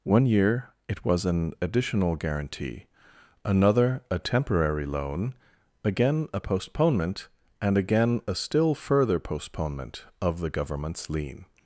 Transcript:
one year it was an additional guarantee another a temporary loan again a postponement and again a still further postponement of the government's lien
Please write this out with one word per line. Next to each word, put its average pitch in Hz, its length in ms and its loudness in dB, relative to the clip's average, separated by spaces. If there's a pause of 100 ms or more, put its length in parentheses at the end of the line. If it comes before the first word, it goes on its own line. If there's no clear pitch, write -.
one 110 220 4
year 110 440 4 (180)
it - 180 -6
was 87 200 2
an 85 360 0
additional 95 540 0
guarantee 73 720 -6 (580)
another 107 640 4
a 90 80 0
temporary 80 680 0
loan 71 500 -4 (480)
again 131 500 0
a 95 80 -4
postponement 98 840 -2 (340)
and 101 160 2
again 110 500 2
a 98 60 -4
still 156 400 0
further 131 460 2
postponement 73 880 -6 (140)
of 85 200 -2
the 85 100 -4
government's 73 580 -6
lien 73 380 -6 (200)